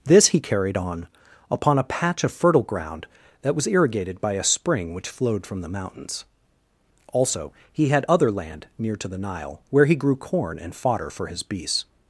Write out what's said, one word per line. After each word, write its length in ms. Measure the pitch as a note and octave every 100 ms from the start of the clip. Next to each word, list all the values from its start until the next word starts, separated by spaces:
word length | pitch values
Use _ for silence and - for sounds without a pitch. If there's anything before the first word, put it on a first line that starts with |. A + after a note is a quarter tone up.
This 220 | - F#3 -
he 120 | E3
carried 380 | - G#2 F#2+ G2
on 300 | F2+ E2+ E2+ _ _ - _
upon 280 | - - C#3
a 60 |
patch 400 | C3 - F3 E3+
of 80 | B2+
fertile 320 | - F3 D3+
ground 420 | G#2+ F#2+ D#2 D#2+ - _ - _
that 140 | C3+
was 120 | D3+ D3
irrigated 520 | F#3+ D3 A2 F#2 F2+
by 140 | G#2+
a 100 | G2
spring 500 | - - - C3+ E2+
which 160 | F2 -
flowed 360 | - B2 G#2
from 160 | - G2
the 80 | E2
mountains; 560 | G2 F#2 - - - - _ _ _ _ _ _ _ -
also 400 | B2+ A#2 F2 D2 _ _
he 180 | - D3
had 160 | C#3+ -
other 240 | F3 C3
land 360 | G2+ D#2+ D#2 - -
near 200 | A2 G#2
to 120 | F#2+
the 100 | F#2
Nile, 420 | G2 E2+ C#2+ D#2 _
where 160 | C#3 C#3+
he 100 | D#3
grew 200 | C#3 C3+
corn 420 | - F3+ A2 D#2+
and 160 | E2+
fodder 360 | - B2+ A2 D2+
for 180 | - E2+
his 140 | E2+
beasts. 440 | - F#2+ D2 - - _